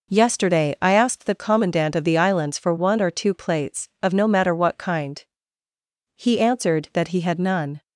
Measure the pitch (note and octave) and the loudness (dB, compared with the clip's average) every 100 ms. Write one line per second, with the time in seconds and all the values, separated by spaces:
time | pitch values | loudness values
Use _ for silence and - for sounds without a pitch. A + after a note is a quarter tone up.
0 | _ G3 A#3 - F#3 E3 D3 - F#3 G3+ | _ 2 2 2 2 2 0 0 2 4
1 | B3+ - - G3 - A3 F#3+ E3 D#3 D#3+ | 2 -2 -6 -4 0 0 2 0 0 0
2 | D#3+ D#3+ F#3 F#3 D3 - F3+ E3 F#3 G#3+ | 0 2 2 0 -2 -4 -2 0 0 0
3 | F#3 - G3+ F#3 - D#3+ C#3 - - _ | -2 0 -2 -2 -2 -2 -2 -8 -14 _
4 | F#3+ F#3+ G#3+ G3 F3+ E3 F3 - - E3 | -2 0 2 2 2 0 -2 -2 -4 -4
5 | C#3+ C#3+ _ _ _ _ _ _ _ _ | -6 -12 _ _ _ _ _ _ _ _
6 | _ _ A#3+ A#3 A3+ B3 F3+ D#3+ D#3 - | _ _ 0 2 2 0 0 -2 -2 -4
7 | E3 F3+ F3 E3+ F#3 F#3 C#3+ C#3+ _ | -2 -2 -2 -2 -2 -2 -4 -10 _